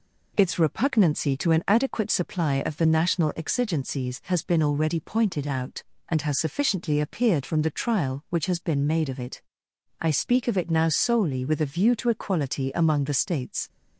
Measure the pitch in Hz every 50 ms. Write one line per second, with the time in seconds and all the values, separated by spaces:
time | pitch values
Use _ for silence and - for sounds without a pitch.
0 | _ _ _ _ _ _ _ - 196 - - - 165 147 _ - 226 285 - 226
1 | 196 160 147 - - 147 135 - - 165 165 160 - - 208 233 269 - - -
2 | 208 - - - 170 - - 185 165 147 139 135 - - 151 - 165 160 160 160
3 | 170 175 - - 160 151 - - 156 - - - 247 - 180 143 135 - - 139
4 | 127 123 123 - _ - 185 170 - - 175 160 156 147 147 143 156 160 175 160
5 | _ - - 226 226 196 - 151 135 143 139 131 127 - - - - - - -
6 | _ - 160 156 - 151 139 - - 151 - - 285 - - 175 - - 147 147
7 | 151 - - - 247 233 180 143 - - 165 156 151 156 - - - 240 226 196
8 | 147 131 131 147 _ _ - 165 - - 180 170 _ 175 151 143 143 147 160 165
9 | 156 139 127 131 123 127 - - _ _ _ _ _ _ _ _ _ _ _ _
10 | - 160 151 - - - 247 254 - 247 190 196 165 165 165 160 160 165 156 -
11 | - - 233 233 202 151 131 127 127 139 156 147 156 139 - 170 196 233 247 -
12 | - 240 220 _ - - 190 165 143 139 - - 131 131 - - 160 160 151 147
13 | 139 135 143 - - - 175 139 127 - - - - - _ _ _ _ _